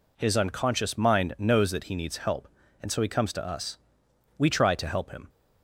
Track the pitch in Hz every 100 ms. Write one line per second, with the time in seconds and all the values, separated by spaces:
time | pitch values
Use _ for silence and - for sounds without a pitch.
0 | _ _ 117 107 92 - 127 113 101 -
1 | 113 104 90 - 104 117 98 87 - 92
2 | 82 - - 71 - _ _ _ 104 -
3 | 107 - 110 - - 78 - - _ _
4 | _ _ _ - 147 - 110 87 80 95
5 | - - - _ _ _